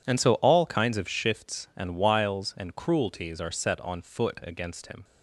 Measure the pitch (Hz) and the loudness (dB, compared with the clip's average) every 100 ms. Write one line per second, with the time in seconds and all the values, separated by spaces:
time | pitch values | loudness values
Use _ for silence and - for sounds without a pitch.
0 | - 120 131 110 123 170 160 - 117 104 | 0 2 4 6 6 6 4 2 2 0
1 | 90 - 117 107 - - - - 92 87 | -4 -2 -2 -2 -6 -12 -12 -8 -6 2
2 | 104 107 104 98 98 - 92 - - 165 | 4 4 2 -2 -6 -8 -12 -6 0 0
3 | 107 - 85 82 85 - 110 90 - 87 | 0 -4 -8 -6 -6 -2 -2 -2 -4 -8
4 | - - 117 - - 85 87 - - - | -8 -4 -4 -4 -12 -8 -10 -10 -16 -18
5 | - _ | -18 _